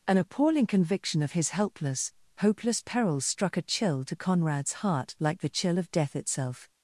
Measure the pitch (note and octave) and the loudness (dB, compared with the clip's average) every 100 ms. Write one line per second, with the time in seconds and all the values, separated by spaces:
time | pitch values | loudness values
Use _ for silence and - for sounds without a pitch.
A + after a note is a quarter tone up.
0 | - F#3+ E3+ - D4+ D#4 A3 G3 E3 F#3+ | 4 2 2 2 2 4 4 4 2 0
1 | - D#3 D3 F3 D#3 E3+ G#3 - C#3+ C3 | 0 0 0 0 -2 0 -2 -2 -4 -4
2 | - _ _ - G#3 G#3+ A#3 A3 - B3 | -6 _ _ 0 2 2 -2 -2 -2 0
3 | G#3+ C#3+ - - F#3 - - - G#3+ C3+ | 0 0 -2 -2 -2 -2 -4 -2 0 0
4 | C3+ D#3+ F#3 F3+ D#3+ C#3+ C#3+ - G#3 D3 | -4 -6 0 2 2 0 -4 -4 -2 -2
5 | - - D3+ E3+ D3 - F3+ F3+ E3+ F3 | -4 -2 -2 0 -4 -2 0 0 0 -2
6 | C#3+ C#3+ - - B2+ B2+ - _ | -2 -4 -6 -4 -4 -6 -16 _